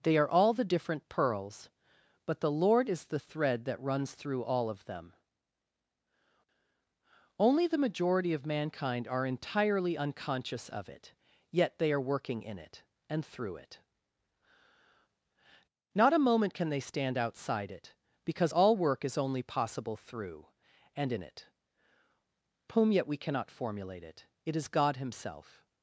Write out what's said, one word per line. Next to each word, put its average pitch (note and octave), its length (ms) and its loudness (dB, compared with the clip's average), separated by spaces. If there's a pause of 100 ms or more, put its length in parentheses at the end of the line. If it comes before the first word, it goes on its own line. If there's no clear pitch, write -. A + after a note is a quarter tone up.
They D#3+ 140 4
are D3+ 120 4
all G#3 240 6
the A#3+ 120 -2
different E3 440 -2
pearls, G#2+ 600 -2 (560)
but D#3+ 140 -4
the D#3 120 2
Lord G#3+ 380 4
is F3 160 -4
the D#3 140 -4
thread C3 460 -2
that B2+ 160 -4
runs C3+ 320 -2
through C3 300 -6
all A#2+ 260 0
of G#2+ 160 -8
them, F2+ 280 -12 (2250)
only C#4 260 6
the E4 120 0
majority F#3 560 2
of C#3 120 -4
mankind D3 640 -2
are B2+ 180 0
entirely F3+ 720 -2
unconscious C3+ 720 -6
of G#2 180 -10
it; - 260 -18 (360)
yet E3 300 0
they D#3 120 2
are C#3+ 80 2
working B2+ 440 -2
in G2+ 160 -10
it, - 240 -20 (260)
and D#3 160 -4
through G2 320 -8
it; - 220 -20 (2250)
not A#3+ 180 8
a E4 60 6
moment A#3 340 4
can E3 160 -2
they C#3+ 100 0
stand C3 380 -2
outside A2 540 -2
it, - 240 -18 (300)
because E3 280 0
all F#3+ 240 6
work D#3 300 0
is C3 120 -2
only C3+ 240 0
possible A#2 540 -4
through F2+ 520 -10 (500)
and C#3 160 -2
in G2+ 100 -4
it; - 240 -18 (1300)
whom A3 180 4
yet F#3 160 4
we C#3+ 100 -4
cannot C#3 340 -4
formulate G2 520 -8
it, - 240 -20 (180)
it D#3 120 -4
is D3+ 100 -4
God D3 300 2
Himself. G#2+ 680 -10 (200)